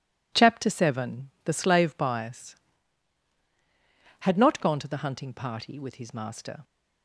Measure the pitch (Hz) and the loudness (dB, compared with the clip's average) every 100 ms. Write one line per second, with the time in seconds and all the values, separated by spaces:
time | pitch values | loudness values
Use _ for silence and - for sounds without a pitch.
0 | _ _ _ - 233 - 220 - 165 127 | _ _ _ 6 6 6 -4 2 0 0
1 | 120 120 135 _ - 160 196 175 170 - | -6 -8 -14 _ -6 -2 4 4 4 0
2 | 139 117 113 120 - - _ _ _ _ | -2 -2 -6 -12 -20 -20 _ _ _ _
3 | _ _ _ _ _ _ _ _ _ _ | _ _ _ _ _ _ _ _ _ _
4 | _ _ - 180 262 - 170 147 139 143 | _ _ 0 6 4 4 -2 -2 -4 -6
5 | 147 127 135 120 131 113 - 139 135 - | -6 -6 -12 -8 -8 -8 -10 -12 -12 -12
6 | 117 117 110 117 - 135 - _ _ _ | -12 -10 -10 -10 -14 -14 -18 _ _ _